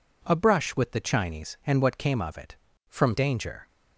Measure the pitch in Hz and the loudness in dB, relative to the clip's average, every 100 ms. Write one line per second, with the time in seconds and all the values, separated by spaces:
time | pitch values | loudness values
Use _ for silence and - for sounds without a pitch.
0 | _ _ - 170 220 185 - - 123 117 | _ _ -2 2 4 2 0 -2 -2 -2
1 | - 117 90 78 78 - - 139 131 - | -2 0 0 -6 -14 -10 0 2 2 0
2 | 143 127 80 - - - _ _ _ - | -2 -2 -4 -8 -16 -20 _ _ _ 0
3 | 135 110 139 120 87 - - _ _ | 2 2 0 -2 -6 -12 -18 _ _